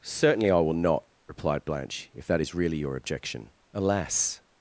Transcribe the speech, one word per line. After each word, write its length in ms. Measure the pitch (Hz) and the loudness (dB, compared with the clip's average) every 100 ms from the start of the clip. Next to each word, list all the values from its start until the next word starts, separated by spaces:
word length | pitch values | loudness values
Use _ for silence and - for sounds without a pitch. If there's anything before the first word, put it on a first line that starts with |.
"Certainly 500 | - - 151 113 104 | -12 2 4 6 4
I 80 | 87 | 6
will 140 | 80 | 4
not," 320 | 82 85 78 _ _ - | 2 2 2 _ _ -20
replied 380 | - 80 73 | -4 -2 -2
Blanche, 440 | - 73 65 - - | -4 -6 -6 -12 -12
"if 140 | - - | -14 -2
that 160 | 85 | 0
is 140 | 78 | 0
really 240 | 85 85 78 | 0 0 0
your 200 | 71 65 | -4 -6
objection." 540 | - 67 - 60 58 _ _ | -6 -6 -6 -12 -14 _ _
"Alas! 680 | 104 95 101 78 - - - _ _ | -2 0 0 -2 -2 -4 -6 _ _